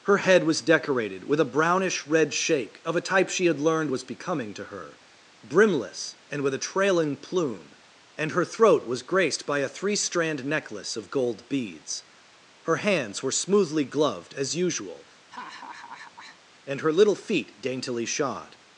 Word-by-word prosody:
Her 200 0 +6
head 185 -2 +5
was 160 -1 +2
decorated 125 - +1
with 145 +3 0
a 160 - +2
brownish 175 +3 +2
red 160 0 +3
shake 165 - 0
of 165 +1 -3
a 175 - +1
type 190 +1 +2
she 185 -1 0
had 165 -4 +3
learned 160 -1 +1
was 130 -1 -4
becoming - - -6
to - - -11
her, - - -14 0.5
brimless - - +2 0.2
and 145 0 -4
with 140 0 0
a 135 - -3
trailing 175 -7 +1
plume, 155 - -5 0.4
and - - -2
her - - +1
throat - - +4
was 125 +1 -4
graced 190 +8 +1
by 145 -1 -1
a 135 - -1
three 200 +2 -2
strand 165 -8 0
necklace 140 -8 -4
of 105 -6 -11
gold 120 -6 -3
beads. 110 - -6 0.6
Her 165 -1 +1
hands 165 - -1
were 135 - -2
smoothly 180 -5 +2
gloved 145 +2 -2
as 140 0 -2
usual, 180 - -3 1.6
and 140 0 -5
her 160 +1 +2
little 205 +2 +6
feet - - -4
daintily 125 -2 -5
shod. - - -4
155 Hz, 165 wpm, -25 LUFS, 135-180 Hz, 1.6 s, Her